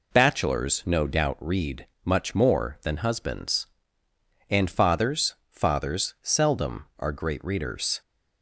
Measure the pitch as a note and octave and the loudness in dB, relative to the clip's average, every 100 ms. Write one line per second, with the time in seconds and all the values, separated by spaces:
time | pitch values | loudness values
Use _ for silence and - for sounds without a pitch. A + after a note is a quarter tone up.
0 | _ A#2+ C3 - D2 B1 C2+ - - E2+ | _ 4 4 2 -2 -2 -2 -4 0 0
1 | C#2+ D#2 D2 - D#2 F#2+ D2+ B1 - _ | 2 0 0 -2 -4 -2 -2 -6 -14 _
2 | F2 F#2 - G2 B2+ D2+ A#1 - - D#2 | 0 0 0 2 2 2 -2 -6 -6 -2
3 | A#2 A#2 - G#1 G1+ - - _ _ _ | -2 -2 -6 -8 -6 -6 -6 _ _ _
4 | _ _ _ _ _ G2+ F#2+ - F#2+ E2 | _ _ _ _ _ 0 2 4 4 4
5 | A#2+ D3+ - - _ - F2 D2 C#2 F2+ | 0 0 -4 -6 _ -2 0 2 -2 -4
6 | - - - - D3+ C3+ C#2 A1+ - - | -6 -8 -4 0 2 2 -2 -6 -14 -6
7 | D2+ D2 D#2+ D2 F2 G2 C2+ G1+ - - | -6 -2 -4 -4 -2 -2 -4 -6 -6 -6
8 | _ _ _ _ | _ _ _ _